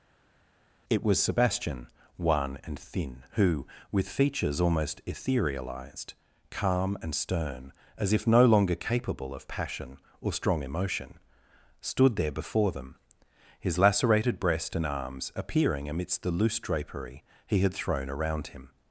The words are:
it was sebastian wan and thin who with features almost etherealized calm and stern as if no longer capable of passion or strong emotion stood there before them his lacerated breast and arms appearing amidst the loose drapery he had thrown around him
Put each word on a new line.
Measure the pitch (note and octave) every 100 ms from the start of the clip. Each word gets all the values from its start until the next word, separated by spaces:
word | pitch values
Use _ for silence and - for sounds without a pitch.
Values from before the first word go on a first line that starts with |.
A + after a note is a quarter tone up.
| _ _ _ _ _ _ _ _ _
it | G#2+
was | A2 F#2+
sebastian | - F#2 A#2+ - E2+ B1+ B1 _ _ -
wan | D#2+ D2+ C#2 C#2
and | - D2+
thin | - F#2 C#2+ C2 -
who | - F#2+ D2+ C2+ - -
with | G2+ F#2
features | - C#3 - D#2 D2
almost | F2 D#2+ D2+ -
etherealized | - D2 - C3 D#2 C2+ B1+ C2 C2 - - - _ _ _
calm | - G2 F2+ F#2+ G2
and | E2+
stern | D2+ - F2 D#2 B1+ C2+ - - -
as | G2+
if | G#2+
no | - A#2
longer | B2 G#2+ F#2 F2
capable | - A#2+ - D2+ C2+
of | C2+ -
passion | - D#2+ - C2 C2+ _ _
or | A2
strong | - G#2 E2
emotion | C#2 D2 F#2+ - C#2+ - _ _ _ _ _ _
stood | - - C3+
there | G2 D#2
before | C#2+ - A2 G#2
them | C#2+ C2 - _ _ _ _ - _
his | F#2+ E2+
lacerated | G2+ G2+ A#2 G#2+ A#2+ F#2
breast | F2+ E2 - F2
and | D#2
arms | C#2+ C2 C2 -
appearing | - - D3+ C#3 C#2+ D2
amidst | D#2+ F2+ -
the | F#2
loose | E2+ A2+ -
drapery | - D#2 C#2+ C#2+ B1+ C2 _ _ _
he | G2
had | F#2+
thrown | - - C#2+ C2+
around | C#2 D#2 D#2 D2
him | C2+ C2+ _ _